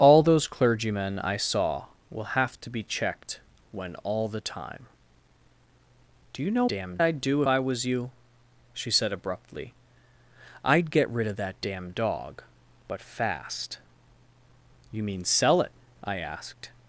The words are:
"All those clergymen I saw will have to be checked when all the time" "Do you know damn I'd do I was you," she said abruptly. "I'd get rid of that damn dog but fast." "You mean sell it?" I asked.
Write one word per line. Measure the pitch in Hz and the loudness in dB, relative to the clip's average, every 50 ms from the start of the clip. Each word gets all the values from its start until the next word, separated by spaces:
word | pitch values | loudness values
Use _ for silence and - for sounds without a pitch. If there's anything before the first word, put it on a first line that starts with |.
"All | 139 143 147 156 151 | 12 12 10 10 8
those | 165 160 156 - | 8 4 4 4
clergymen | - - - 127 120 117 107 113 110 104 101 98 98 98 95 | -2 0 4 4 4 4 4 0 -2 -2 -2 -2 -4 -4 -4
I | - 92 101 | -2 -2 -2
saw | 101 - - - 107 92 80 73 69 - - - _ _ _ | 0 -2 0 0 2 0 0 -2 -4 -8 -12 -20 _ _ _
will | - 110 107 | -10 -10 -8
have | 101 - 131 131 120 - - | -2 0 0 0 0 -4 -12
to | - 123 | -14 -8
be | 120 113 | -8 -8
checked | 104 - - - 113 95 87 _ - - - - - - - _ _ _ | -6 -6 -4 -2 -2 -2 -4 _ -12 -14 -14 -14 -14 -20 -20 _ _ _
when | - 98 92 90 87 | -10 -10 -8 -8 -10
all | - _ 98 107 110 110 107 | -8 _ -4 -2 -2 -2 -2
the | 107 107 | -4 -8
time" | - - - 101 71 - - - - - _ _ _ _ _ _ _ _ _ _ _ _ _ _ _ _ _ _ _ _ _ _ _ _ _ _ - - - | -8 -8 -10 -10 -10 -12 -12 -16 -18 -20 _ _ _ _ _ _ _ _ _ _ _ _ _ _ _ _ _ _ _ _ _ _ _ _ _ _ -20 -14 -8
"Do | - | -4
you | 139 190 | -4 0
know | 220 247 247 247 | 2 2 2 2
damn | 208 196 185 180 - 175 | 0 -2 -4 -6 0 2
I'd | 165 165 165 139 | 2 2 2 0
do | 123 135 139 147 143 | 0 0 2 2 4
I | 135 131 135 | 4 2 2
was | 131 131 127 120 123 | 2 0 -2 -2 0
you," | 127 127 123 120 127 - - - _ _ _ _ _ _ _ - _ - | 0 0 -2 -2 -6 -12 -18 -20 _ _ _ _ _ _ _ -20 _ -12
she | - - 117 | -10 -8 -2
said | 110 - 117 104 | 0 0 0 0
abruptly. | 98 87 - 95 90 - - - - 73 69 123 - - _ _ _ _ _ _ _ _ _ _ - - - - - - | -4 -4 -6 -6 -6 -6 -10 -14 -10 -10 -10 -10 -14 -20 _ _ _ _ _ _ _ _ _ _ -20 -20 -20 -20 -20 -6
"I'd | - 135 143 170 175 156 | 2 4 4 4 2 2
get | - 156 135 - | 2 2 2 2
rid | 117 117 110 | 0 -2 -2
of | 107 101 | -2 -2
that | 101 101 95 95 - | -4 -6 -6 -6 -6
damn | - 104 95 92 90 90 | -6 -6 -6 -6 -10 -10
dog | 90 - 113 107 87 62 62 73 73 - - - - - _ _ - _ _ | -4 -2 -2 -2 -2 -4 -8 -12 -14 -16 -20 -20 -20 -20 _ _ -20 _ _
but | - 95 - | -10 -10 -10
fast." | - - - - 120 107 87 69 - - - - - - - - - - - _ _ _ - _ - _ _ _ _ - - - _ - - - - - | -10 -14 -6 -4 -2 -2 -2 -4 -8 -10 -10 -10 -10 -10 -12 -16 -16 -20 -20 _ _ _ -20 _ -20 _ _ _ _ -20 -20 -20 _ -20 -20 -20 -20 -10
"You | - 110 | -8 -6
mean | 107 104 98 92 90 | -4 -4 -4 -4 -2
sell | - - - 127 127 165 180 | 0 2 4 6 6 4 4
it?" | 139 - - - - _ _ - - | 2 -2 -6 -20 -20 _ _ -12 -8
I | 101 98 | -6 -6
asked. | 92 82 73 76 - - - - _ - - - - - | -4 -6 -6 -8 -10 -12 -16 -16 _ -18 -20 -20 -20 -20